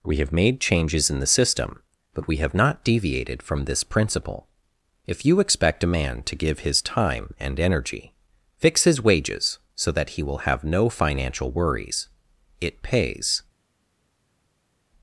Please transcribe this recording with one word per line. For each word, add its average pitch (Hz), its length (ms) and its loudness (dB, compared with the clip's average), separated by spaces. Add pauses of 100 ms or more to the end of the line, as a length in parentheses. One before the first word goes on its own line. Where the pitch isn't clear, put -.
We 78 140 0
have 73 140 0
made 104 280 4
changes 80 500 2
in - 100 -2
the 135 80 -2
system, - 520 0 (340)
but - 140 -6
we 80 100 0
have 73 160 -2
not 120 300 2
deviated 67 600 0
from 71 220 -2
this 67 180 -2
principle: - 640 -2 (600)
If - 180 -6
you 175 140 6
expect 87 440 2
a 87 40 2
man 73 360 -2
to - 120 -6
give 78 240 -2
his 71 220 0
time 67 580 -2
and 67 200 -4
energy, 80 540 -2 (440)
fix - 260 2
his 151 180 4
wages 69 580 2 (160)
so - 160 -2
that 76 200 -2
he 80 120 -6
will 69 160 -4
have 67 240 0
no 90 260 2
financial 67 600 -2
worries. 67 560 -2 (520)
It - 240 -6
pays. - 600 -2 (1600)